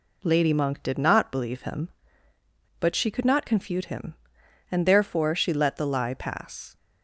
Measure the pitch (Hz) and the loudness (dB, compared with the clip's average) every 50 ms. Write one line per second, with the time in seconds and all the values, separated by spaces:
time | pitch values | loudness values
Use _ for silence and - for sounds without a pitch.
0 | _ _ _ _ - 175 160 170 170 160 151 151 143 139 143 - _ 135 131 135 | _ _ _ _ 0 2 2 4 4 2 2 2 2 0 -2 -4 _ -6 -4 0
1 | 135 160 190 220 - - - 135 123 113 127 - - - - - 160 - - _ | 2 4 4 4 2 0 -4 -4 -4 -4 -6 -8 -8 -8 -6 -6 -8 -8 -10 _
2 | _ _ _ _ _ _ _ _ _ _ _ _ _ _ _ _ - 175 - - | _ _ _ _ _ _ _ _ _ _ _ _ _ _ _ _ -2 -2 0 0
3 | - 214 - - 247 247 277 294 - - 233 196 - - 175 185 - - - - | -4 -2 -2 0 0 2 0 0 0 0 -2 -2 0 -2 -6 -6 -4 -6 -8 -8
4 | - - - _ _ _ _ _ _ _ _ _ _ _ 180 175 170 185 190 208 | -8 -12 -14 _ _ _ _ _ _ _ _ _ _ _ -2 2 4 6 6 6
5 | 202 - - 170 156 156 165 - - - 156 147 147 139 - - 156 143 139 131 | 4 2 -2 0 0 0 0 0 -2 -2 0 2 0 0 0 -2 -4 -2 0 -2
6 | 123 120 131 - - - - - - - - - - - - _ _ _ _ _ | -2 -2 -4 -6 -6 -8 -8 -8 -12 -14 -16 -18 -18 -20 -20 _ _ _ _ _